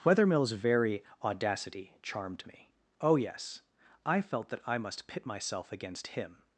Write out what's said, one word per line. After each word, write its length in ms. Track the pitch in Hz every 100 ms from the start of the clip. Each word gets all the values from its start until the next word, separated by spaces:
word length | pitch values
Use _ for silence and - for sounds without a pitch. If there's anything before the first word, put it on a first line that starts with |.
Wethermill's 500 | 165 190 202 160 127
very 500 | 110 120 120 113 104 - -
audacity 720 | 110 95 107 98 - 98 95 _
charmed 460 | - 107 95 90 -
me. 240 | - - _ _ _
Oh 160 | 151 156
yes, 440 | 104 - - - _ _ _ _
I 160 | 151 185
felt 300 | 190 123 -
that 120 | 120
I 140 | - 120
must 260 | 104 -
pit 220 | - -
myself 480 | - 104 - 98 -
against 340 | 98 95 90 -
him. 360 | - 87 87 _